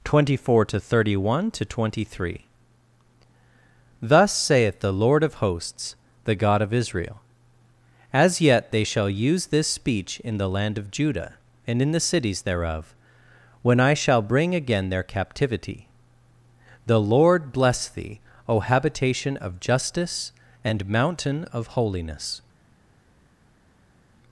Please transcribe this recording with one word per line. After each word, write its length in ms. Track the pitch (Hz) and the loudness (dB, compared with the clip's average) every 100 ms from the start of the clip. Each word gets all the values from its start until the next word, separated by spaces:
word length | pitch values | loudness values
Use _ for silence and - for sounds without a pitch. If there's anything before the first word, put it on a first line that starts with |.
Twenty 380 | - 147 143 135 | 4 2 4 0
four 240 | - 117 | 2 2
to 140 | 104 104 | 2 -2
thirty 480 | - 120 107 98 98 | 0 0 2 0 0
one 240 | 139 220 | -2 -2
to 120 | - | -6
twenty 440 | - - 110 110 104 | -8 -4 -4 -4 -8
three 380 | - 87 - _ _ _ _ _ _ _ _ _ _ _ _ _ _ _ _ | -6 -8 -8 _ _ _ _ _ _ _ _ _ _ _ _ _ _ _ _
Thus 320 | 117 151 202 | 4 6 6
saith 480 | - - 139 110 - | 2 2 4 4 0
the 100 | 101 | -2
LORD 320 | 98 113 151 | 2 2 4
of 120 | 151 | 0
hosts, 600 | - 104 85 - - - - _ _ | 0 -2 -2 -8 -12 -14 -14 _ _
the 120 | - 98 | -4 0
God 260 | 104 104 | 2 2
of 100 | 104 | 2
Israel; 480 | 120 110 90 87 - _ _ _ _ _ _ _ _ _ | 0 -2 -6 -6 -12 _ _ _ _ _ _ _ _ _
As 300 | 131 180 175 | 2 2 4
yet 300 | 156 117 - | 4 4 2
they 120 | 110 | -2
shall 260 | 104 113 101 | 0 0 0
use 380 | 98 123 180 - | 0 0 0 0
this 200 | 151 | 0
speech 560 | 156 - - 107 87 - | 0 -4 -2 -2 -4 -10
in 140 | 120 104 | -6 -2
the 120 | 98 | -2
land 300 | 98 107 107 | -2 -2 -4
of 140 | 101 | -8
Judah 400 | - 151 104 - - _ _ - | -4 -2 -2 -8 -16 _ _ -4
and 160 | 120 | 0
in 80 | 139 | 0
the 100 | 165 | 0
cities 420 | - 175 110 90 | 0 -2 -2 -4
thereof, 420 | - 87 85 80 78 _ _ _ _ - _ _ | -4 -2 -2 -4 -10 _ _ _ _ -20 _ _
when 180 | 120 123 | 2 4
I 140 | 131 | 4
shall 280 | 151 - 123 | 2 2 2
bring 320 | 104 127 170 | 2 0 0
again 360 | 180 127 101 95 | -2 0 -2 0
their 120 | 92 | -4
captivity; 880 | - 98 90 - 139 107 - - - _ _ _ _ _ _ _ _ - | -4 -6 -6 -4 -4 -2 -8 -14 -18 _ _ _ _ _ _ _ _ -14
The 160 | - 113 | 2 2
LORD 500 | 104 123 165 180 143 | 4 4 6 4 0
bless 380 | 127 127 120 - | 2 2 2 -6
thee, 320 | - 110 104 - - - | -10 -12 -14 -20 -16 -2
O 140 | 113 | 0
habitation 760 | 107 127 151 - 131 123 139 139 | 2 2 2 -2 -2 -2 -6 -6
of 200 | 101 90 | -10 -8
justice, 720 | - 127 - 175 175 - - _ _ _ | 0 0 0 -6 -6 -8 -10 _ _ _
and 240 | 110 110 101 | -4 -4 -2
mountain 580 | 110 143 165 143 143 170 | 0 0 -2 -4 -4 -6
of 160 | 120 113 | -8 -6
holiness. 720 | - 110 95 80 73 - - _ _ _ _ _ _ _ _ _ _ _ _ _ _ _ _ _ _ _ | -2 -2 -4 -8 -10 -12 -14 _ _ _ _ _ _ _ _ _ _ _ _ _ _ _ _ _ _ _